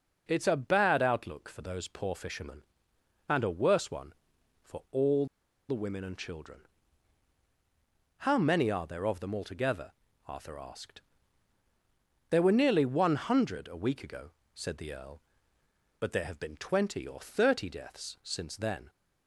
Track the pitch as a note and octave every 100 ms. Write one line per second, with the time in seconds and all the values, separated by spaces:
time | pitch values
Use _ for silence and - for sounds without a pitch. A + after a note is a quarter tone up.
0 | _ _ - D#3+ - D#3 B2 G3 G3 C#3+
1 | B2+ A#2+ - D2+ - - F#2 F#2 - -
2 | G2 F2 F#2 - D2 C2 _ _ _ _
3 | _ _ - D3 G#2+ E2+ C#3+ G3 - C#2+
4 | C2+ - _ _ _ _ _ - _ C3
5 | C#3 C#3+ C#3 _ _ _ - B2+ G#2 G2
6 | F#2+ F#2 - D#2+ D2+ - _ _ _ _
7 | _ _ _ _ _ _ _ _ _ _
8 | _ _ C4 C#4+ D3+ F3 A#2 G2 E2 E2+
9 | G#2 F#2 G2 G#2 F2+ F#2 C3 A2 C2+ _
10 | _ _ - C#2 - C#2+ C2 - - -
11 | _ _ _ _ _ _ _ _ _ _
12 | _ _ _ E3 F3+ A3 C#4+ F3+ C3 C#3
13 | F3+ D3 - C4 G#3+ E2 C2 E2+ A2 C#3
14 | D2 C2 C#2+ _ _ - - D#2 D2+ C2+
15 | C2+ D2 _ _ _ _ _ _ _ _
16 | G#2+ G#2 E2 D#2+ D#2+ D#2 - F#3+ G3+ -
17 | C2+ C2+ - - B3 B3+ F2+ E2 C2 -
18 | - - - - D#2+ - A2 D#2+ - _
19 | _ _